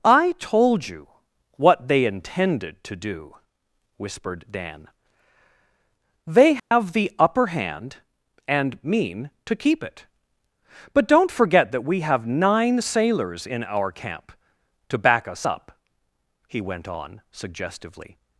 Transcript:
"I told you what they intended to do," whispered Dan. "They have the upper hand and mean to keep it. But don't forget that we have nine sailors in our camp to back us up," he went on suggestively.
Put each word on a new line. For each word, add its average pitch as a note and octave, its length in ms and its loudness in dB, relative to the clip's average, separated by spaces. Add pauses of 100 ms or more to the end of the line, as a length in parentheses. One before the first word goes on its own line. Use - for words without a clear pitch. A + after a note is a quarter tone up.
"I D4+ 360 6
told A3+ 480 2
you D#2+ 220 -16 (480)
what C#3 300 4
they C#3 180 4
intended G#2 800 -4
to G2+ 100 -10
do," E2+ 400 -10 (640)
whispered F#2 520 -10
Dan. E2 380 -12 (1400)
"They B3 280 6
have A#3 400 -2
the G#3+ 260 0
upper A3+ 280 4
hand G#2+ 500 -8 (500)
and C#3 360 -2
mean C#3 460 -4 (160)
to A3+ 100 -2
keep D4+ 280 -2
it. - 240 -16 (880)
But C#4 120 2
don't E4+ 220 6
forget D#3+ 440 4
that B2 120 -4
we F3+ 160 -2
have C#3 260 -2
nine G#3+ 540 0
sailors G3+ 720 -2
in A#2+ 160 -6
our G2 280 -4
camp F2 400 -14 (580)
to A#2 100 -4
back A#2 280 2
us F2+ 200 -8
up," - 340 -8 (680)
he A#2+ 140 -8
went F#2 300 -10
on E2 320 -14 (100)
suggestively. F2 840 -14 (220)